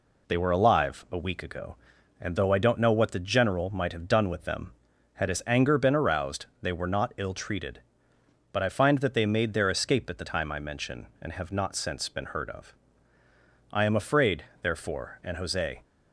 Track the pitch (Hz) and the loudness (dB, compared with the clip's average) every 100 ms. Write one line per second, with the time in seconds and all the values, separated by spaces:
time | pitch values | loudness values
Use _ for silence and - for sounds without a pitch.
0 | _ _ _ 87 90 90 117 87 69 - | _ _ _ 0 2 6 6 6 2 -4
1 | - 90 87 90 - - - - _ _ | -10 -6 -6 -6 -10 -10 -12 -14 _ _
2 | _ _ 90 87 98 98 113 113 117 110 | _ _ -4 0 4 4 4 4 2 4
3 | 110 95 92 120 117 90 92 95 87 85 | 2 -2 0 2 4 2 -2 -2 -4 -4
4 | 87 110 98 82 - 73 85 - _ _ | 2 2 4 -2 -6 -8 -8 -16 _ _
5 | _ - 92 90 - 123 131 147 131 147 | _ -4 -2 -2 0 4 4 4 4 2
6 | 117 76 69 73 - _ 90 87 90 101 | 2 0 -2 -8 -14 _ -6 -4 -2 0
7 | 110 - 98 92 - 101 65 - _ _ | -2 -4 -6 -6 -6 -6 -6 -12 _ _
8 | _ _ _ _ _ 101 95 - 139 143 | _ _ _ _ _ -4 -2 2 2 4
9 | 131 120 104 110 117 107 98 92 - 131 | 2 2 2 2 0 2 2 0 0 0
10 | - 87 82 85 76 73 73 71 - 62 | 0 -10 -6 -4 -4 -6 -8 -10 -10 -10
11 | - _ 82 82 82 98 95 - - 71 | -14 _ -12 -10 -6 -4 -4 -4 -6 -6
12 | - - 67 - 57 - - _ _ _ | -8 -8 -8 -8 -8 -12 -18 _ _ _
13 | _ _ _ _ _ _ _ 104 107 107 | _ _ _ _ _ _ _ 0 2 2
14 | - 147 123 82 - _ 90 82 - 69 | 2 4 4 2 -8 _ -4 -2 -6 -8
15 | 62 - 90 85 90 92 80 62 _ _ | -8 -12 -10 -6 -4 -2 -4 -6 _ _
16 | _ | _